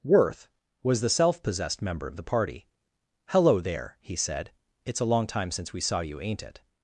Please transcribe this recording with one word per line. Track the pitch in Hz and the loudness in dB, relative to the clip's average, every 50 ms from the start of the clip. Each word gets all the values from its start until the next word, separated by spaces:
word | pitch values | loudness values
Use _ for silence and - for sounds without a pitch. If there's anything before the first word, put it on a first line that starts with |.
| - | 4
Worth | 135 185 185 107 80 - - - _ _ _ _ _ _ _ | 6 6 6 6 4 0 -8 -18 _ _ _ _ _ _ _
was | - 127 127 110 | 0 0 2 2
the | 120 113 | 2 0
self | - - 165 175 165 - - | 2 4 4 4 2 0 -4
possessed | 110 92 90 87 76 - - | -4 -4 -2 -4 -6 -6 -4
member | 107 95 85 76 69 | -4 -4 -4 -4 -6
of | 67 64 | -8 -10
the | 80 85 | -10 -6
party. | - 123 117 107 82 60 60 _ _ _ _ _ _ _ _ _ _ _ _ _ - | -2 0 0 0 -2 -6 -14 _ _ _ _ _ _ _ _ _ _ _ _ _ 0
"Hello | - 190 170 165 117 92 | 2 4 6 6 4 4
there," | 85 92 85 69 60 - - _ | 0 -2 -4 -4 -6 -10 -16 _
he | _ - 90 | _ -10 -6
said; | - - - 73 73 80 - _ _ _ _ _ _ _ | -6 -4 -4 -4 -6 -8 -10 _ _ _ _ _ _ _
"it's | 127 120 - | -8 -4 -2
a | 123 113 | 0 2
long | 117 117 110 | 2 2 0
time | - - 110 95 90 | -2 -4 -4 -4 -4
since | - - 87 - - | -6 -8 -8 -8 -8
we | 90 | -6
saw | - - 107 90 | -4 -2 -2 -2
you, | 85 76 73 71 | -4 -4 -8 -8
ain't | 82 - 87 - | -6 -6 -6 -8
it?" | - 52 - - _ _ _ _ | -10 -16 -18 -20 _ _ _ _